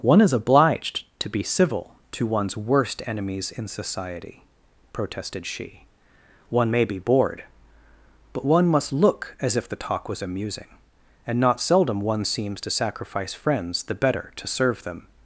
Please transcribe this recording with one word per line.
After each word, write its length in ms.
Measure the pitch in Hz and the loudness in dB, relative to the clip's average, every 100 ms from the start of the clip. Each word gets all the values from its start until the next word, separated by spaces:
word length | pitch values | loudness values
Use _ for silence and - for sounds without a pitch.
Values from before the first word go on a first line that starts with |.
"One 180 | 113 180 | 8 8
is 140 | 202 | 8
obliged 720 | 127 113 135 160 123 - - - _ | 4 6 6 6 2 -4 -8 -12 _
to 100 | - | -6
be 140 | - | -4
civil 500 | - - 180 101 - _ _ | -2 2 2 0 -8 _ _
to 120 | - | -4
one's 320 | 113 110 101 110 | -2 0 -2 -4
worst 460 | 107 139 120 - | 0 2 2 -6
enemies 460 | - 107 98 95 - | -6 -6 -4 -6 -6
in 160 | - 107 | -8 -10
society," 760 | - 95 - 92 87 - - _ _ _ _ _ | -8 -8 -8 -8 -10 -12 -18 _ _ _ _ _
protested 520 | - 101 - - 95 | -8 -6 -8 -8 -10
she; 400 | 87 - 90 - - _ _ _ _ _ _ | -10 -10 -12 -16 -20 _ _ _ _ _ _
"one 220 | 120 113 | 0 2
may 140 | 120 | 2
be 120 | 110 95 | 2 0
bored, 460 | 90 131 104 85 - _ - - - - _ _ _ | 2 4 4 -2 -18 _ -20 -20 -20 -20 _ _ _
but 100 | 127 | -6
one 240 | 135 165 175 | 2 4 4
must 240 | 151 - | 2 0
look 440 | 135 196 - - - | 2 2 2 -12 -4
as 160 | 131 | -2
if 140 | 110 - | -2 -4
the 60 | |
talk 340 | - - 95 - | -10 -4 -6 -4
was 140 | 101 | -6
amusing, 460 | 92 92 104 - - - _ _ _ _ - | -6 -4 -6 -8 -14 -20 _ _ _ _ -4
and 120 | 120 | 2
not 220 | 127 120 | 2 2
seldom 400 | - 180 147 101 | 2 2 4 0
one 240 | 104 107 | -2 -2
seems 340 | 101 - 104 101 | -2 -4 -6 -8
to 100 | - | -6
sacrifice 640 | - 110 - - 98 92 | -4 -4 -6 -8 -6 -8
friends 480 | - - 131 87 90 | -4 -2 0 -2 -8
the 100 | - | -6
better 380 | 98 131 95 - - | -2 0 0 -8 -12
to 100 | - | -10
serve 340 | - 127 110 | 0 0 0
them. 260 | 90 87 - _ | -8 -12 -16 _